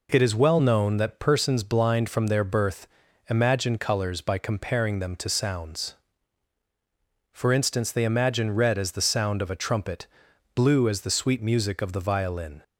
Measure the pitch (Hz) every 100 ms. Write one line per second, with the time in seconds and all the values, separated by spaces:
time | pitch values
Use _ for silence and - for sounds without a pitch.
0 | _ 139 123 107 147 165 131 110 104 104
1 | 107 _ - 147 - 127 101 113 117 117
2 | 117 - 110 107 98 107 101 - - _
3 | _ _ - 113 120 131 123 113 - 101
4 | 92 90 - 98 - 104 - 123 110 101
5 | 92 90 - - 104 92 82 80 - -
6 | _ _ _ _ _ _ _ _ _ _
7 | _ _ _ - 123 131 135 127 113 120
8 | 113 117 127 117 110 104 120 98 95 -
9 | - 120 104 101 92 92 - 113 98 90
10 | - _ _ _ _ - 127 147 117 101
11 | 95 - 135 127 110 120 101 95 98 92
12 | 90 98 92 87 80 73 _